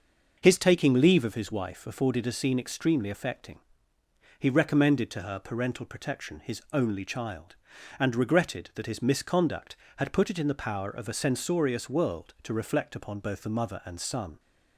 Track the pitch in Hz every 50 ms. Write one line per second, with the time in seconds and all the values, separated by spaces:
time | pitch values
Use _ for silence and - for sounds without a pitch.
0 | _ _ _ _ _ _ _ _ - 180 180 - - 185 180 175 - 143 127 127
1 | 139 175 185 160 120 110 - 120 101 - 110 101 92 90 90 - - 120 110 -
2 | 139 131 120 123 101 123 113 - - 135 127 123 120 - - - - 160 165 135
3 | 101 101 104 - - 127 - _ - - 78 - _ _ - _ _ _ _ _
4 | _ _ _ _ _ - - _ - 135 123 160 - - 151 143 143 147 143 123
5 | 113 - - 104 87 104 98 95 _ - 117 117 123 127 120 - 120 - - -
6 | - 147 135 - - - - 80 - - 110 - - _ - 147 123 113 101 98
7 | 95 - - 131 117 110 95 78 78 _ - _ _ _ - - - - - -
8 | 139 127 117 120 127 104 156 180 165 - - 92 85 - _ - 110 120 107 -
9 | 120 123 139 - - - - 180 175 143 98 85 - - - _ - - - -
10 | 143 - - - 196 - 196 170 147 147 139 - - 117 104 98 95 101 - -
11 | 101 117 110 - - 143 127 - - - 175 175 156 131 120 117 - - 123 160
12 | 175 113 85 80 - - - _ - - 113 110 113 - - 147 139 - - 110
13 | - - 101 101 - 104 101 - - 110 110 117 117 104 98 87 - 92 87 85
14 | - - - 127 104 82 76 - _ _ _ _ _ _ _